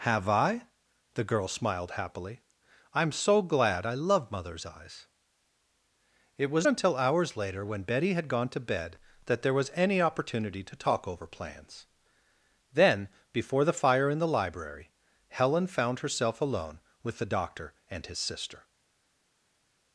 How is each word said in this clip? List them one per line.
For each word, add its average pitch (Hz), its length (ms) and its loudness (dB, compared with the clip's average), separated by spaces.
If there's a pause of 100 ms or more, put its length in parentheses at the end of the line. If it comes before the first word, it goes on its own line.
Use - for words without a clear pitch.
"Have 110 260 2
I?" 143 380 4 (480)
The 117 100 -2
girl 104 240 2
smiled 90 440 -2
happily. 95 500 -8 (500)
"I'm 156 200 2
so 208 320 4
glad! 117 420 2
I 117 80 -2
love 156 380 2
mother's 87 340 -8
eyes." 80 400 -16 (1300)
It 139 120 0
was 165 180 2
until 190 300 2
hours 147 380 2
later, 98 300 -4
when 101 240 -6
Betty 151 240 2
had 170 140 -2
gone 127 220 0
to 127 180 -6
bed, 85 320 -4 (260)
that 123 160 0
there 135 140 2
was 135 180 0
any 185 260 2
opportunity 110 640 -2
to - 120 -14
talk - 320 0
over 87 180 -8
plans. - 600 -16 (840)
Then, 127 380 4 (240)
before 135 320 2
the 156 160 0
fire 135 260 4
in 147 120 0
the 165 140 0
library, 85 580 -4 (380)
Helen 151 360 2
found 127 360 -2
herself 117 400 -2
alone 87 400 -4 (200)
with 117 160 -6
the 98 140 -4
doctor 90 420 -4 (160)
and 85 160 -10
his - 140 -10
sister. - 480 -8 (1300)